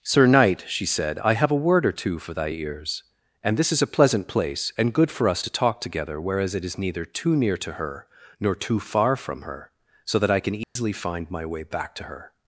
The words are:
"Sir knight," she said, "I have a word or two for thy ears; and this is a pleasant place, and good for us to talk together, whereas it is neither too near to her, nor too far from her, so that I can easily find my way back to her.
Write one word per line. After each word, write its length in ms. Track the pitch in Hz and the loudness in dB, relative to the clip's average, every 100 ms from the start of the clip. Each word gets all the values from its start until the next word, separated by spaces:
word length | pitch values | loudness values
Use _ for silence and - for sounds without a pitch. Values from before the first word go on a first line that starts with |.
"Sir 220 | - 151 | 2 6
knight," 380 | 127 135 110 90 - | 8 8 6 2 -6
she 200 | - 95 | -6 -4
said, 320 | - 78 76 | -2 -2 0
"I 140 | 110 | 0
have 180 | 110 147 | 2 2
a 140 | 143 | 2
word 200 | 160 180 | 2 4
or 60 | 127 | 2
two 260 | - 101 82 | 0 -4 -4
for 160 | - | -6
thy 160 | 80 78 | -6 -4
ears; 560 | 80 76 73 78 - _ _ _ _ | -4 -6 -8 -10 -12 _ _ _ _
and 140 | 104 110 | -2 0
this 160 | 165 | 0
is 80 | 147 | 0
a 140 | - - | 0 4
pleasant 340 | 139 107 92 | 6 4 0
place, 420 | 117 78 71 - - | -2 -2 -4 -8 -2
and 160 | 117 | 0
good 180 | 113 160 | 2 0
for 160 | - 107 | 2 0
us 160 | 87 | 0
to 80 | - | -6
talk 320 | - 120 110 | 0 0 0
together, 400 | 92 85 76 76 | -8 -6 -6 -6
whereas 340 | 90 98 95 | -2 -2 -2
it 120 | 95 90 | -2 -6
is 100 | - | -4
neither 300 | 95 85 82 | -4 -4 -8
too 280 | - 170 | -2 0
near 220 | 156 113 90 | 2 2 0
to 160 | - | -6
her, 340 | 80 78 69 - _ - _ | -6 -8 -8 -16 _ -20 _
nor 160 | 101 | -2
too 240 | 92 - 110 | -2 -2 -2
far 380 | - 107 113 135 | 0 2 2 0
from 240 | - 69 | -4 -8
her, 300 | 76 69 - _ _ _ | -10 -12 -14 _ _ _
so 140 | - 107 | -2 0
that 120 | 101 | 2
I 80 | 98 | 2
can 160 | - | 0
easily 380 | 104 110 123 113 | -6 -8 -4 -4
find 380 | 101 87 87 82 | -2 -4 -6 -6
my 160 | 87 80 | -6 -6
way 160 | 80 | -8
back 340 | 78 85 76 | -6 -8 -8
to 100 | - | -10
her. 280 | 78 69 - _ | -12 -14 -16 _